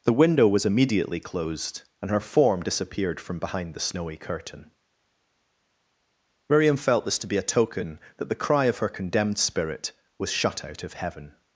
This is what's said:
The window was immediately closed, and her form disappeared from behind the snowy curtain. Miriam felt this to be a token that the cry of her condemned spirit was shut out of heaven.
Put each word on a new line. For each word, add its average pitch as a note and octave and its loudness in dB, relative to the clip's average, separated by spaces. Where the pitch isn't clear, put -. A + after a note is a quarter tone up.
The A#2+ 4
window C#3+ 6
was G2+ 4
immediately G#2 2
closed, E2 -8
and F#2+ -6
her G#2 2
form G#2 2
disappeared F#2+ -4
from - -8
behind E2+ -6
the - -12
snowy E2 -6
curtain. - -10
Miriam D3+ 6
felt B2+ 0
this - -2
to - -8
be G2 0
a F#2+ 0
token G2+ 0
that - -6
the - -2
cry C#3+ 0
of A#2+ 2
her G#2+ 0
condemned G#2 -2
spirit - -4
was G2 -4
shut - -2
out D2+ -12
of E2+ -12
heaven. D2+ -8